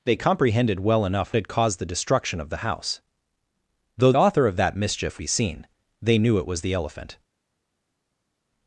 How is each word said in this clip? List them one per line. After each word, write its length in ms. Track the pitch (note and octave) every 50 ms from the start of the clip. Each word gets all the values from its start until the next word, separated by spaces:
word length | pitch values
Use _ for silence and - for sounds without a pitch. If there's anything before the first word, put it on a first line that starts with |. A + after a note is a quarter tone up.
| _
They 120 | B2 A2+
comprehended 640 | - - D#3+ F#3+ F3 C#3+ A#2+ G#2 A#2+ B2 A2 F#2+ F2+
well 260 | F#2+ G#2+ A2 A2+ G#2
enough 300 | F2+ F#2+ G2+ F2+ - -
had 140 | A2+ F#2+ -
caused 300 | - A#2 A2+ A2+ G2+ -
the 80 | F#2
destruction 560 | E2+ F2+ - - - C3+ B2 - - - E2+
of 80 | D#2+ D#2+
the 80 | F#2 -
house. 420 | - A2+ F2+ - - - - - _ _ _ _ _ _ _ _ _ _ _ _ _ _ _ _ _ _ _
Though 160 | - B2 C3 B2+
author 320 | C#3+ F3+ G3+ - D3+ C3+
of 80 | G#2+ F2+
that 220 | G2 G2 E2 -
mischief 420 | F#2+ G#2 G2+ - - F#2+ D#2 -
be 100 | - D#2+
seen, 400 | D2 - - A#2+ F2+ C#2+ - - _ _ _ _ _ _ _
they 160 | - A2+ A#2
knew 200 | A2 G#2+ A#2+ A2
it 100 | F#2+ -
was 120 | - F2+ E2
the 140 | - F#2+ F#2
elephant. 440 | F#2 D#2 D2 - - - - - _ _ _ _ _ _ _ _ _ _ _ _ _ _ _ _ _ _ _ _ _ _ _ _ _ _ _ _ _ _